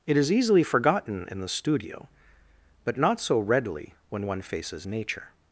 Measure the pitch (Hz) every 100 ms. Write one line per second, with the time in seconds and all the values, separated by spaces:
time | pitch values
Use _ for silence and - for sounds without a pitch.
0 | - 143 143 220 233 190 151 131 135 196
1 | - 98 87 95 92 - 151 143 - -
2 | - _ _ - _ _ _ _ - 120
3 | 165 226 - 127 101 127 113 76 - _
4 | _ 104 101 95 - 85 - 82 95 110
5 | 107 - - _ _